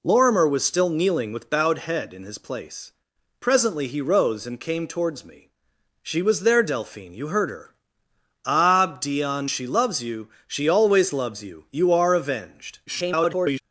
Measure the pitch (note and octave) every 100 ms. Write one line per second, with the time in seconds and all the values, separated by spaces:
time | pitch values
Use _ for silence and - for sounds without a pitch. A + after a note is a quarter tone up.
0 | D3+ A#3 B3+ G#3 D#3 C#3 - F3+ F3+ D#3
1 | F#3+ D#3+ A2 A#2 - D3+ D#3+ D#3+ D#3+ E3
2 | A2 F#2 F#2+ G#2+ - B2 E2 - - _
3 | _ _ _ _ - C4 A3+ D#3 C3+ D3
4 | C#3 G3 C3+ G#2+ A#2+ B2 - E3 E3 F3
5 | E3+ D3 - - _ _ _ _ _ _
6 | - D#3+ G3 F3+ G3+ A#3+ F#3 B2+ A2 G#2+
7 | F#2 F#2 D3+ G3+ E3 F2 - _ _ _
8 | _ _ _ _ B2 D3 F3 F#3 F#3 C#3
9 | C#3+ C#3+ C#3+ C#3 C#3 - B2 F#3 B3 D#3
10 | A#2+ A2+ G#2+ _ _ - D3 F#3+ G#3+ G3
11 | F#3 C#3 A#2+ G#2+ G2+ D#2+ _ C#3 F3 F3
12 | F3 F3+ C#3 B2 F2 - - - - -
13 | F3 D#3+ E3 F#3 F3 C3+ _